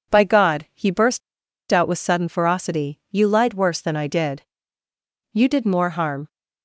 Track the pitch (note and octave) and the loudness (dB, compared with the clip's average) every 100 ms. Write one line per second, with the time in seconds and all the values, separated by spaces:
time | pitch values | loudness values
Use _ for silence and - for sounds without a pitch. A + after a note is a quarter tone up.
0 | _ G#3 G3 G#3+ F3+ D3+ - _ G3+ F3+ | _ 2 4 4 4 0 -8 _ -2 2
1 | A#3 - _ _ _ _ - F3+ E3+ F3 | 0 0 _ _ _ _ -2 0 0 -2
2 | - F3 E3+ - E3+ F3+ - D#3+ C#3+ D3 | -2 -2 -2 -2 0 -2 -4 -4 -6 -10
3 | _ G3 G#3 G#3+ A#3+ G3 F#3+ D#3+ - D3+ | _ 0 2 2 0 0 -2 -2 -6 -4
4 | D3 E3+ D3+ C#3 _ _ _ _ _ _ | -4 -2 -4 -6 _ _ _ _ _ _
5 | _ _ _ G#3 C4 C#4+ A3+ F3+ F3 E3 | _ _ _ 0 2 2 0 0 -2 -2
6 | D#3 C#3 D3+ _ _ _ | -4 -4 -10 _ _ _